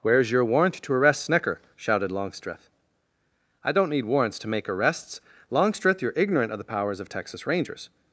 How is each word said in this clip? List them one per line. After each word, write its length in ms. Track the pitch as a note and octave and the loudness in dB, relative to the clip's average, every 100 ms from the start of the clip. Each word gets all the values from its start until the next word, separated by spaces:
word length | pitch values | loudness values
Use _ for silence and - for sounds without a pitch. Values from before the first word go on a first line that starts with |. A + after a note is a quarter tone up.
"Where's 300 | A2 B2+ A2+ | 4 4 4
your 120 | B2 | 2
warrant 320 | A#2+ C3 F3+ | 2 4 2
to 180 | - - | 0 -2
arrest 360 | B2+ C#3+ C#3+ - | 4 4 4 0
Snecker?" 280 | E3 - E2 _ | 0 0 -6 _
shouted 360 | _ - G#2 F#2+ | _ 0 0 0
Longstreth. 580 | F#2+ G2 - F#2 D#2 _ _ _ _ _ _ _ _ _ _ | -4 -6 -8 -12 -12 _ _ _ _ _ _ _ _ _ _
"I 80 | - | 0
don't 180 | D3+ F#3 | 2 2
need 160 | D3 | 0
warrants 340 | A2 C#3 A2+ - | 2 2 2 -2
to 80 | G#2+ | -4
make 220 | A2 G#2 | -4 -2
arrests. 520 | F#2 B2+ E3 - - _ - _ | 0 0 0 -12 -18 _ -20 _
Longstreth, 500 | C3 G3+ G#3 F#3 F#3 | 0 2 2 0 0
you're 120 | A#2+ | -2
ignorant 380 | - G2+ E3 A2+ | 0 2 2 0
of 60 | G#2+ | -4
the 60 | |
powers 360 | - G#2+ G#2 G2 | -4 -2 -2 -4
of 80 | F#2+ | -6
Texas 360 | G2 - - | -8 -8 -10
Rangers." 440 | - F3 D3 - - _ _ | -4 -2 -2 -8 -16 _ _